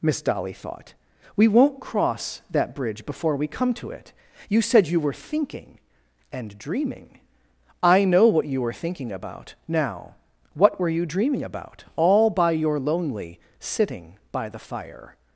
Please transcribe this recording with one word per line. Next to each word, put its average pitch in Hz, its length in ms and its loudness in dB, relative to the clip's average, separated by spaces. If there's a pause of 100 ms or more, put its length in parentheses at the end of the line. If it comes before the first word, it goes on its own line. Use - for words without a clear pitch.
Miss 156 200 0
Dolly 95 320 -2
thought. - 420 -12 (400)
"We 220 120 6
won't 254 320 4
cross - 720 -4
that 139 260 -2
bridge 113 300 -4
before 151 300 -2
we 143 120 -2
come 254 280 -2
to - 160 -10
it. - 220 -14 (360)
You 220 120 4
said 214 260 4
you 170 120 0
were 143 140 0
thinking - 680 -8 (520)
and 110 260 -10
dreaming. 170 640 -6 (640)
I 185 200 6
know 190 240 6
what 165 180 4
you 135 160 -2
were 117 120 -2
thinking 160 380 -6
about. 95 440 -10 (120)
Now, 113 480 -4 (380)
what 190 260 2
were 175 100 0
you 165 160 0
dreaming 185 380 -2
about 92 420 -12 (100)
all 202 340 4
by 170 220 2
your 156 280 0
lonely, 131 600 -2 (200)
sitting 98 580 -4 (140)
by 120 180 -4
the 110 100 -12
fire?" 80 560 -12 (200)